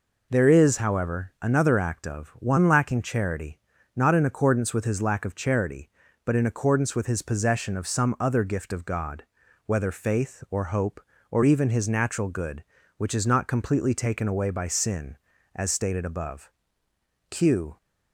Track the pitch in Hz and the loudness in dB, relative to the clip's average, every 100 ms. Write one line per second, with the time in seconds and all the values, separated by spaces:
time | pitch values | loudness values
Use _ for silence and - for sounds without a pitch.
0 | _ _ _ 123 131 165 151 127 113 98 | _ _ _ 4 8 8 8 4 0 0
1 | 87 87 90 _ 110 135 156 113 87 78 | -2 -4 -8 _ 0 2 4 4 2 -4
2 | 80 76 78 - 120 135 175 147 143 123 | -10 -10 -14 -8 0 2 4 4 2 -4
3 | - 120 95 80 76 - _ _ _ - | -2 -2 -2 -4 -8 -14 _ _ _ 0
4 | 135 165 139 - 135 120 117 117 113 98 | 2 4 0 2 2 2 0 -2 -2 -2
5 | 107 104 98 - 139 131 90 69 69 _ | -2 -2 -6 -6 -2 -2 -2 -8 -16 _
6 | _ _ - 117 117 - 139 139 139 120 | _ _ -2 0 0 0 0 2 0 -2
7 | 117 117 - 107 113 117 - 95 90 - | -2 -4 -2 0 0 0 -4 -6 -4 0
8 | 123 113 127 123 101 98 - 92 87 87 | 0 0 0 0 -2 -4 -6 -8 -6 -6
9 | 76 73 _ _ _ _ - 107 95 - | -6 -12 _ _ _ _ -2 0 -2 -4
10 | 110 110 131 - - 98 90 104 98 - | -2 -2 -2 -8 -6 -6 -2 -2 -2 -6
11 | _ _ _ 113 135 143 135 117 104 110 | _ _ _ 2 4 4 2 0 0 0
12 | 117 - 98 90 82 73 - _ _ _ | -2 -2 -6 -4 -8 -8 -16 _ _ _
13 | 104 120 104 127 - 120 - 143 131 117 | -4 -2 2 2 2 -4 0 0 0 -2
14 | 117 110 110 98 101 92 87 - 113 90 | -2 -2 -2 -2 -2 -4 -4 -4 -2 -4
15 | 69 67 _ _ _ - 95 - 101 92 | -8 -16 _ _ _ -6 -4 -2 -2 -2
16 | 87 85 76 69 - _ _ _ _ _ | -4 -6 -8 -10 -20 _ _ _ _ _
17 | _ _ _ - 170 107 78 - _ _ | _ _ _ 0 2 2 -2 -12 _ _
18 | _ | _